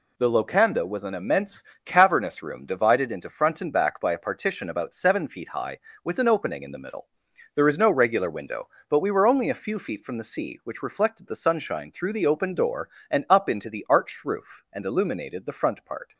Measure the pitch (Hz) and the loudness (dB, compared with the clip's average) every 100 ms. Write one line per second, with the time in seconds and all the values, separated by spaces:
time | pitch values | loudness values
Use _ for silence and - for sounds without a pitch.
0 | _ _ 123 113 107 190 220 92 87 104 | _ _ 2 2 2 2 4 2 -4 -6
1 | 98 95 98 170 208 - _ _ - 180 | -6 -8 -2 -2 -2 -12 _ _ 2 6
2 | 190 156 92 - 78 65 69 92 107 123 | 6 6 0 -6 -10 -10 -6 2 4 4
3 | 131 98 82 - 156 156 180 92 76 - | 2 -6 -10 -2 -2 -2 -2 0 0 0
4 | 92 85 - 98 98 - 87 82 82 - | -2 -2 -4 -4 -4 -4 -6 -4 -4 0
5 | 180 196 147 90 80 71 64 67 - - | 2 2 -2 -10 -10 -8 -8 -10 -16 -10
6 | - 175 240 220 107 73 69 69 65 - | -6 0 2 2 0 -6 -10 -12 -12 -14
7 | _ _ _ _ - - 147 147 220 139 | _ _ _ _ -6 2 2 4 2 4
8 | 120 113 90 76 69 57 - _ _ 151 | 4 2 -2 -4 -8 -10 -10 _ _ 0
9 | 196 196 208 277 190 120 - 214 - 107 | 2 4 4 4 0 -2 -4 -6 -6 -8
10 | - 120 110 - 95 - - - 131 - | -6 -6 -4 -4 -6 -10 -12 -8 -8 0
11 | 220 - - 107 165 165 - 80 73 - | -2 -2 -10 0 0 0 -4 -8 -8 -6
12 | 185 214 151 151 185 180 101 - - - | -6 0 0 0 -2 -2 -2 -2 -8 -14
13 | - 143 - 190 190 107 110 104 - 156 | -4 -4 4 4 4 -4 -4 -10 2 2
14 | - - 147 101 - - _ 104 95 139 | 2 -10 -6 -6 -8 -20 _ -8 -4 -2
15 | 190 95 71 90 113 - 143 101 _ 71 | -2 -4 -6 -8 -10 -2 -2 -2 _ -12
16 | - | -12